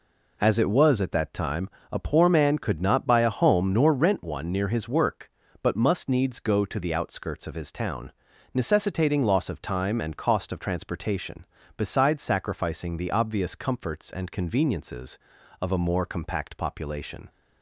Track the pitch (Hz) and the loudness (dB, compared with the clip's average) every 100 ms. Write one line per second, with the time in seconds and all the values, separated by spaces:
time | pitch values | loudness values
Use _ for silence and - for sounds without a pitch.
0 | _ _ _ _ 107 104 90 113 151 110 | _ _ _ _ 2 4 2 4 4 4
1 | 92 82 78 - 76 78 95 - _ 101 | 2 0 -2 -2 -2 -2 -6 -10 _ -6
2 | - 156 175 170 147 147 - 80 95 127 | 2 4 6 6 4 2 -2 0 2 2
3 | - 120 117 - 165 92 95 98 151 139 | 4 4 4 2 4 4 4 4 4 4
4 | 170 208 85 73 80 95 98 117 107 143 | 2 0 -4 -6 -2 -2 0 -2 -2 0
5 | 110 - - _ _ - 123 113 123 175 | 0 -2 -20 _ _ -2 -2 2 2 2
6 | - 127 131 123 - 104 98 104 85 80 | 0 0 0 -2 0 2 0 -2 -2 -2
7 | - - 82 71 - 78 76 - 107 65 | -4 -8 -8 -8 -8 -8 -8 -6 -6 -6
8 | 62 _ _ _ _ 127 117 208 202 170 | -12 _ _ _ _ -4 2 2 2 0
9 | 151 147 117 95 - 82 - 95 95 113 | 0 2 2 2 0 -8 -4 -2 0 -2
10 | 80 76 - 107 - 87 - 87 - 87 | -4 -4 0 0 0 -6 -4 -4 -4 -6
11 | - 98 - - - _ - - 107 135 | -4 -4 -6 -14 -18 _ -20 -4 -2 2
12 | 139 156 - 98 - 87 87 - 87 82 | 2 0 0 -2 -2 -2 -2 -2 -4 -4
13 | 87 104 110 107 87 - - 127 85 78 | -2 0 0 0 -2 -2 -4 -4 -4 -8
14 | - - 90 - 87 117 160 87 - 62 | -8 -8 -6 -4 -2 0 0 0 -4 -10
15 | 64 - _ - - - 92 90 87 87 | -10 -14 _ -20 -20 -8 -2 0 2 0
16 | 90 92 78 80 - - 78 - 73 73 | -2 -6 -4 -6 -6 -6 -6 -6 -8 -6
17 | - - - _ _ _ | -8 -12 -16 _ _ _